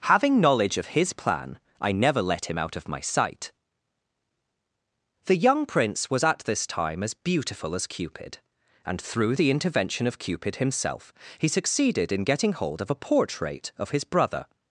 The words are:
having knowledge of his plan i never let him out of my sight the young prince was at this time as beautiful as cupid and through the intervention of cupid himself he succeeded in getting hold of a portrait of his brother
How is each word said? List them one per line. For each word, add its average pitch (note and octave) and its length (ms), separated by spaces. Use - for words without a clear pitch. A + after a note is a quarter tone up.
having A#3+ 400
knowledge B2 360
of F2+ 100
his F3 260
plan C2+ 460
i G#2 120
never A#2+ 300
let F2+ 280
him E2 80
out D#2+ 180
of E2+ 120
my C#2+ 120
sight - 520
the F#3 120
young C4+ 280
prince A#2 440
was C3 140
at D#3+ 160
this - 260
time E2 380
as A2 100
beautiful A2+ 640
as F#2 120
cupid - 520
and F2+ 140
through A2+ 360
the D3 160
intervention C3 560
of A#2+ 120
cupid - 360
himself G#2 580
he D#3+ 100
succeeded F3+ 640
in G2 120
getting D3 300
hold D#2 280
of G2+ 80
a C#3+ 60
portrait - 840
of - 140
his C#3+ 120
brother C#3+ 420